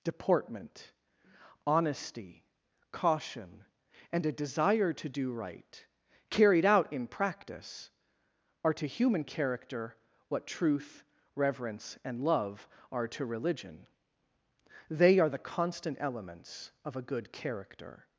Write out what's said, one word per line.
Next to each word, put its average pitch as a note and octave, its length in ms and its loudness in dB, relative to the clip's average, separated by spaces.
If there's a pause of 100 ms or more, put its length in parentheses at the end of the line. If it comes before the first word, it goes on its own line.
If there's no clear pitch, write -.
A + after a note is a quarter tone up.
Deportment, - 880 -2 (720)
honesty, D3 760 0 (480)
caution, G#2+ 720 -2 (460)
and E3+ 140 0
a D#3 60 2
desire E3 640 2
to - 160 -6
do C3 220 -2
right, G2+ 540 -10 (460)
carried G3 340 6
out G3+ 260 6
in C3 140 -2
practice, - 880 -8 (720)
are D#3+ 100 4
to D#3 140 -4
human A3 360 2
character B2 720 -4 (320)
what - 200 -4
truth, - 560 -2 (320)
reverence, B2 680 -2
and B2 200 -4
love A2+ 440 0 (220)
are A#2+ 180 -2
to C3+ 180 -6
religion. A2+ 600 -6 (1040)
They F3 300 8
are D#3 100 4
the C3+ 80 -6
constant E3+ 640 -4
elements G2 720 -8 (140)
of C3 100 -8
a C3 60 -6
good A#2+ 320 -6
character. - 720 -10 (120)